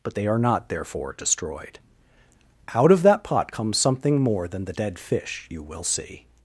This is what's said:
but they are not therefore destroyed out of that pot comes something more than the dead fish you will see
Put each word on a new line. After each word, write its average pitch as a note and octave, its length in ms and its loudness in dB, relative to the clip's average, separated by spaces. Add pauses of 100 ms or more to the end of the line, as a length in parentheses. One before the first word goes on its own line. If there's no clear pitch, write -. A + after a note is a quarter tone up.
but - 120 -6
they G2+ 120 0
are A2 120 2
not A#2 300 2
therefore D2+ 440 -6
destroyed - 680 -4 (920)
out C3+ 180 6
of F#3 120 6
that G3+ 200 6
pot - 300 -2
comes A2 280 -2
something C#3 420 2
more G#2 260 2
than F#2+ 180 -6
the F2 80 -8
dead G2+ 300 -4
fish - 500 -4
you D#2+ 120 -10
will D#2 220 -12
see - 420 -6 (180)